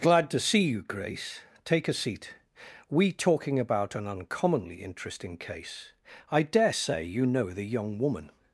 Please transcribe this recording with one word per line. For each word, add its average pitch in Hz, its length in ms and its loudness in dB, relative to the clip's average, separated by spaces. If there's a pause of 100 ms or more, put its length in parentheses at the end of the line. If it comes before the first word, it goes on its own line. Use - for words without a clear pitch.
Glad 165 300 6
to 139 80 0
see - 220 4
you, 127 200 0
Grace. 101 600 -8 (220)
Take 165 240 2
a 143 60 0
seat. - 400 -6 (560)
We 180 220 4
talking 147 480 2
about 107 340 0
an 104 140 -6
uncommonly 95 720 -2
interesting 92 560 -10
case. - 540 -12 (400)
I 151 100 4
dare 196 320 4
say - 320 -2
you 104 220 0
know 123 240 2
the 101 160 -6
young 107 320 -4
woman." 107 340 -2 (220)